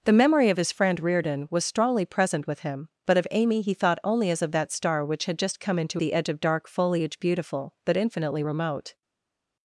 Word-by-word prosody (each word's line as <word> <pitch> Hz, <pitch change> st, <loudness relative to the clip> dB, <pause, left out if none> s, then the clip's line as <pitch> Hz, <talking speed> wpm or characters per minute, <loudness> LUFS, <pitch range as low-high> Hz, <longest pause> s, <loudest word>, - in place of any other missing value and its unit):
The 220 Hz, -, +5 dB
memory 265 Hz, +1 st, +7 dB
of 190 Hz, -, +2 dB
his 170 Hz, -2 st, +1 dB
friend 185 Hz, 0 st, +1 dB
Reardon 165 Hz, -4 st, -1 dB
was 170 Hz, 0 st, +1 dB
strongly 225 Hz, +1 st, +1 dB
present 175 Hz, -5 st, 0 dB
with 150 Hz, -1 st, -5 dB
him, 145 Hz, +1 st, -7 dB, 0.2 s
but 185 Hz, -1 st, +4 dB
of 180 Hz, 0 st, +2 dB
Amy 220 Hz, +1 st, +2 dB
he 200 Hz, -2 st, -2 dB
thought 175 Hz, -3 st, +2 dB
only 215 Hz, -2 st, +1 dB
as 165 Hz, -, -2 dB
of 165 Hz, -3 st, -1 dB
that 155 Hz, -2 st, -1 dB
star 155 Hz, -4 st, -1 dB
which 155 Hz, 0 st, -3 dB
had 175 Hz, -3 st, -3 dB
just 190 Hz, +2 st, -2 dB
come 195 Hz, -3 st, -2 dB
into 165 Hz, +1 st, -3 dB
the 155 Hz, -3 st, -1 dB
edge 165 Hz, +1 st, 0 dB
of 155 Hz, -2 st, -4 dB
dark 160 Hz, -1 st, 0 dB
foliage 170 Hz, -4 st, -1 dB
beautiful, 175 Hz, -6 st, -3 dB
but 175 Hz, 0 st, +2 dB
infinitely 160 Hz, -8 st, -1 dB
remote. 150 Hz, -1 st, -4 dB
175 Hz, 215 wpm, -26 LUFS, 155-190 Hz, 0.2 s, memory